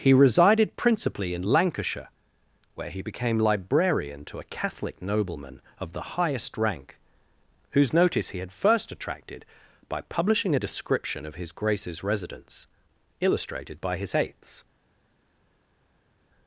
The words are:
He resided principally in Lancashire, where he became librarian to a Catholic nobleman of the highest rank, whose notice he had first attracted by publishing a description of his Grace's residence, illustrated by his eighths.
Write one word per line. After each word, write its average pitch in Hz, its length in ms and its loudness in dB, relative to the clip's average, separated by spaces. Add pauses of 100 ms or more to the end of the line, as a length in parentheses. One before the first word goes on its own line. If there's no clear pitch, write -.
He 135 120 8
resided 175 640 6
principally 101 580 0
in 90 80 -4
Lancashire, 135 640 0 (680)
where 80 160 -8
he 90 140 -8
became 113 340 -2
librarian 104 880 0
to - 140 -10
a - 140 -14
Catholic - 460 -6
nobleman 90 640 -2 (180)
of 85 140 -8
the - 240 -8
highest 151 400 -2
rank, 101 400 -2 (760)
whose 139 200 4
notice 165 360 4
he 90 100 -6
had 92 120 -8
first 214 400 0
attracted 76 540 -10 (440)
by 73 120 -4
publishing 185 540 0
a 131 120 2
description - 600 -4
of 78 80 -10
his 87 160 -8
Grace's 104 540 -4
residence, 98 640 -6 (520)
illustrated 78 600 -2
by 90 160 -2
his 98 180 -4
eighths. - 480 -4 (1800)